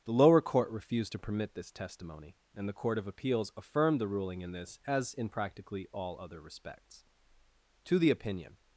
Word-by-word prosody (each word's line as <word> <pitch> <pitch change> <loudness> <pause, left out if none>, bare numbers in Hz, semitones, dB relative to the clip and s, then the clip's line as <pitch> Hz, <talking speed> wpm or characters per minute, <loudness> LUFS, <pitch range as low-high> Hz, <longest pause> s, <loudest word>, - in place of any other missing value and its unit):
The 115 - -5
lower 155 +6 +10
court 125 -4 +2
refused 110 0 -3
to - - -5
permit 105 -1 -4
this - - -10
testimony 75 -3 -12 0.2
and 100 0 -5
the 100 - -9
Court 115 -2 0
of 105 - -5
Appeals 110 +1 -2
affirmed 150 -1 +2
the 105 - -1
ruling 95 -2 -4
in 90 0 -9
this 90 +5 -10
as 135 -3 0
in 115 -3 -5
practically 100 -2 -7
all 90 -3 -7
other - - -13
respects. - - -16 0.8
To 180 - +4
the 165 -4 +7
opinion 95 - -3
105 Hz, 185 wpm, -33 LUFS, 95-125 Hz, 0.8 s, lower